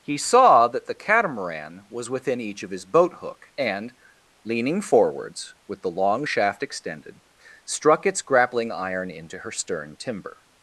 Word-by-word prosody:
He 145 - -5
saw 260 - +7
that 485 0 -8
the - - -6
Catamaran 90 - -1
was 120 0 -10
within 130 -1 -4
each 100 -3 -9
of - - -12
his 95 -1 -10
boat 170 - +4
hook, - - -15
and, 105 +5 -4 0.5
leaning 115 - -2
forwards 480 - 0
with - - -12
the 465 - -3
long - - 0
shaft 475 +1 -1
extended, 455 0 -10 0.4
struck 155 +4 +2
its 195 0 0
grappling 120 -2 +2
iron 95 0 -6
into 80 -2 -15
her - - -12
stern 75 0 -7
timber. - - -10
125 Hz, 160 wpm, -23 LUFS, -, 0.5 s, saw